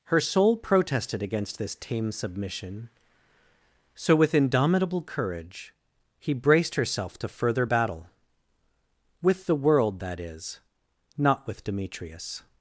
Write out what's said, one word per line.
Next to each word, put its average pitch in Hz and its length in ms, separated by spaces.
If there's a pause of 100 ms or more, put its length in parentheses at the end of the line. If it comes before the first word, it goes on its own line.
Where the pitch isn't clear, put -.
Her 165 140
soul 202 380
protested 143 640
against 101 360
this 104 180
tame 113 360
submission, 98 760 (1040)
so - 220
with 156 180
indomitable 165 680
courage 90 720 (440)
he - 160
braced 151 420
herself 104 440
to 113 80
further 120 380
battle. 110 420 (1160)
With 185 240
the 170 100
world, 135 440
that 90 200
is, 82 400 (560)
not 143 300
with - 180
Demetrius. 92 800 (180)